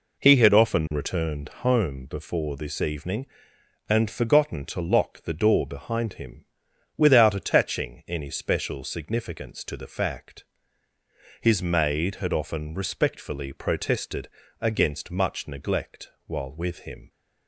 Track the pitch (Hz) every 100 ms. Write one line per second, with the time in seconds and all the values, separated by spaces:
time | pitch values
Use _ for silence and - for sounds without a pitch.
0 | _ _ 143 135 110 101 113 90 78 73
1 | - 87 80 76 73 - 127 123 82 67
2 | 67 78 - 85 76 71 76 - 82 73
3 | 85 107 135 _ _ _ _ _ _ 110
4 | 110 - 117 147 147 78 71 - 85 110
5 | - - - 82 107 98 71 71 - 117
6 | 113 - 65 55 _ _ _ _ _ -
7 | 151 123 110 98 - - - - 64 62
8 | - 85 71 - - 85 - 69 - 87
9 | 76 117 - 80 64 - - 67 65 -
10 | 92 67 _ - _ _ _ _ _ _
11 | _ _ - - 117 98 90 82 76 76
12 | 85 - 92 82 76 78 78 80 92 -
13 | 147 - - 71 69 - - 82 - 123
14 | - 73 - _ _ _ 113 107 80 73
15 | - 87 92 - - 71 98 90 - -
16 | - _ - 78 67 76 87 - - 60
17 | 57 _ _ _